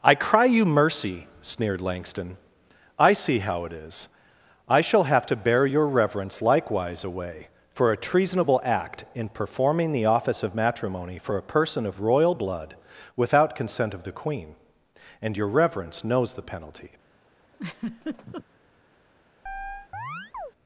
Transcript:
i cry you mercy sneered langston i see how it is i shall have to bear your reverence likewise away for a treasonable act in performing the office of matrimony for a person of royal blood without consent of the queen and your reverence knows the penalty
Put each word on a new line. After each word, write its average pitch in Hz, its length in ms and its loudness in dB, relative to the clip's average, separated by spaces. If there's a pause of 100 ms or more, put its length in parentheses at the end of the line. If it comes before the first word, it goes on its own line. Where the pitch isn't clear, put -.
i 143 120 8
cry 220 300 4
you 226 200 4
mercy 147 600 2 (140)
sneered 101 380 -2
langston 90 580 -6 (600)
i 170 160 6
see 147 240 0
how 92 280 -2
it 82 80 -12
is 80 360 -14 (580)
i 135 140 6
shall 190 220 4
have 135 240 2
to 139 80 0
bear 120 320 2
your 147 220 2
reverence 104 520 0
likewise 104 640 0
away 87 440 -10 (260)
for 120 180 4
a 104 60 0
treasonable 170 680 2
act 104 400 -2 (100)
in 113 140 -6
performing 151 640 0
the 117 140 0
office 113 360 2
of 101 140 -4
matrimony 95 600 -2
for 104 180 -6
a - 160 -8
person 151 340 0
of 95 140 -8
royal 139 340 2
blood 92 440 -6 (400)
without 143 400 4
consent 110 360 -4
of 90 120 -12
the 92 80 -10
queen 90 420 -8 (640)
and 110 160 -4
your 101 120 -2
reverence 107 560 -2
knows 120 300 0
the - 100 -12
penalty 78 480 -14 (3750)